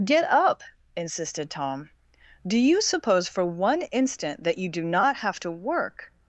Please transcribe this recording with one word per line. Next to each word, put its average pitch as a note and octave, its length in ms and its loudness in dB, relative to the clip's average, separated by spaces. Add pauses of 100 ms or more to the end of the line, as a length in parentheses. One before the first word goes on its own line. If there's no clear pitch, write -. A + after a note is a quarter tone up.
"Get D4+ 280 4
up!" - 320 4 (340)
insisted D#3+ 540 -6
Tom. C#3 400 -6 (560)
"Do A3 100 2
you D4 220 4
suppose G3 480 2
for F#3 160 -2
one F#3+ 380 0 (100)
instant A#3 540 -2
that E3 120 0
you F#3 120 -4
do E3 120 -4
not F3+ 360 2
have G3+ 220 -4
to F3 120 -6
work? E3+ 640 -6 (160)